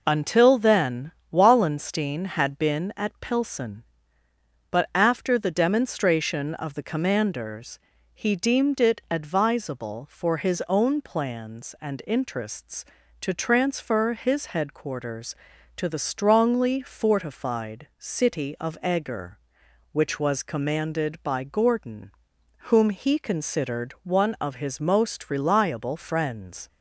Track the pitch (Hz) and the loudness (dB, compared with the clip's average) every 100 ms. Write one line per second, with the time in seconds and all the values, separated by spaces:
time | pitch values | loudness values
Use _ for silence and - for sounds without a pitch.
0 | - 151 147 226 247 262 220 208 135 123 | 2 0 2 6 8 8 6 4 2 -4
1 | 147 _ _ 160 202 247 170 147 - - | -8 _ _ 6 6 8 4 0 -4 -4
2 | 143 151 190 - 139 139 151 147 185 - | -4 -4 -4 0 -2 2 0 0 -4 -6
3 | 214 _ - 240 226 - 120 104 - _ | -8 _ -4 -4 -4 -8 -8 -10 -16 _
4 | _ _ _ _ _ _ _ 175 - 185 | _ _ _ _ _ _ _ 0 2 4
5 | 220 247 - 247 196 165 170 214 254 - | 4 2 0 0 0 2 2 2 -2 0
6 | 190 160 - 151 143 160 156 139 - 143 | 2 2 0 -4 -4 -6 -6 -8 -6 -2
7 | 180 202 214 139 110 107 - - _ _ | 0 2 0 -2 -8 -10 -14 -20 _ _
8 | _ _ 214 196 226 247 277 269 226 226 | _ _ -2 0 2 2 2 2 2 2
9 | _ 165 151 185 220 233 - 131 107 107 | _ -6 0 0 2 0 -4 -8 -8 -8
10 | 143 - 170 160 190 170 - 196 247 294 | -12 -4 -2 0 0 -2 0 2 2 0
11 | - 170 135 117 110 113 - - 151 135 | -4 -4 -4 -6 -10 -12 -14 -12 -8 -8
12 | - 233 262 131 110 - _ - - _ | -2 -2 -2 -6 -8 -12 _ -16 -16 _
13 | _ _ - 180 - 240 269 - - 220 | _ _ -6 -4 2 2 2 -4 -2 0
14 | 226 233 254 285 - 170 147 - 143 127 | 0 0 0 -2 -2 -4 -4 -6 -8 -6
15 | 120 113 117 - - - - - 175 151 | -6 -8 -10 -16 -20 -20 -20 -6 -4 -4
16 | - - 202 220 226 247 247 269 247 - | -6 0 4 6 6 2 0 -2 -6 -2
17 | 220 202 160 - 131 120 110 113 - _ | 2 2 0 -6 -4 -4 -6 -10 -16 _
18 | - - 247 175 143 - 165 160 180 175 | -12 0 0 0 -6 -4 -6 -4 -2 -2
19 | 143 110 90 - _ _ _ _ _ 147 | -2 -8 -8 -14 _ _ _ _ _ -2
20 | 151 - 147 139 - 147 143 156 156 156 | 0 0 -2 -2 -4 -4 -2 -2 -2 -2
21 | 151 156 147 131 135 214 240 226 120 107 | -4 -4 -4 -4 -4 0 2 0 -6 -14
22 | 104 _ _ _ _ _ - 226 220 190 | -16 _ _ _ _ _ 4 4 4 2
23 | 277 294 - 160 - 160 127 120 120 - | 0 0 0 -4 -2 -4 -2 -4 -6 -10
24 | 180 185 208 214 143 131 143 - 151 202 | -2 2 2 -2 -6 -4 -8 -4 0 2
25 | 226 - - 139 143 208 196 117 120 160 | 0 -6 -6 -2 2 2 2 -2 -6 -8
26 | - 160 147 113 92 - - _ | -4 -2 -2 -4 -12 -16 -20 _